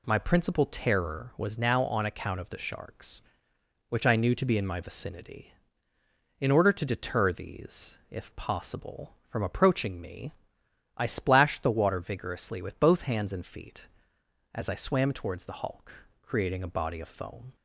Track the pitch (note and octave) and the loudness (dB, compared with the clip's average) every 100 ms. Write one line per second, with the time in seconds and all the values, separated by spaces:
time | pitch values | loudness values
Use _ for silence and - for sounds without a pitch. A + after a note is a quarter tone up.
0 | - A2 - F3 F3+ E3+ C#3 - - G2+ | 2 0 4 2 4 0 0 0 2 2
1 | E2 D#2 B2 - G#2 A2 A#2+ B2+ C3 A2 | 0 -8 -12 -6 -6 0 2 2 2 -2
2 | G#2+ - G#2 F#2 F2 - - - - _ | -4 -4 -4 -4 -6 -8 -8 -10 -12 _
3 | - - _ _ _ _ _ _ _ A#2 | -6 -6 _ _ _ _ _ _ _ 2
4 | C3 A2+ A#2+ B2 B2+ G#2+ G2 F2+ - - | 4 4 4 2 0 0 0 -4 -2 -2
5 | E2+ E2+ - - - _ _ _ _ _ | -2 -8 -16 -18 -18 _ _ _ _ _
6 | _ _ _ _ C3+ C#3+ F#3+ G3 C#3 A2+ | _ _ _ _ 4 6 6 2 -2 -2
7 | - A#2+ G2 F2 F2 F2 - - - - | 0 2 2 0 -10 -12 -8 -6 -6 -8
8 | _ - - - - F#2 - - - F#2+ | _ -10 -10 -8 -4 -2 -2 -4 -8 -12
9 | C#3+ _ _ A#2 G2 - F#3+ - G#2 F2+ | -14 _ _ -4 -4 4 4 4 -4 -8
10 | E2 F2+ C3 - _ _ _ _ _ - | -12 -10 -12 -12 _ _ _ _ _ -4
11 | A#2+ - - C3 D3 - C3+ A2 G2+ F#2 | 4 4 8 6 6 2 0 2 2 0
12 | F2 G2 F#2 F2+ - G2 F#2 - D3+ F3+ | -4 -8 -6 -4 -4 -4 -8 4 4 4
13 | - A2+ G2+ F#2+ - - E2+ - - _ | 2 -2 -2 -6 -8 -14 -16 -18 -20 _
14 | _ _ _ _ _ - G2 F#2 - C3 | _ _ _ _ _ -6 -4 0 2 2
15 | C3+ C3 G#2 F2+ - - - - - - | 0 -2 -4 -4 -8 -8 -8 -8 -20 -20
16 | - _ _ A#2+ F#2 F#2 F2 F2 D#2+ D#2+ | -20 _ _ -2 0 -2 -4 -4 -4 -6
17 | E2 - - B2+ B2 _ | -12 -10 -10 -10 -18 _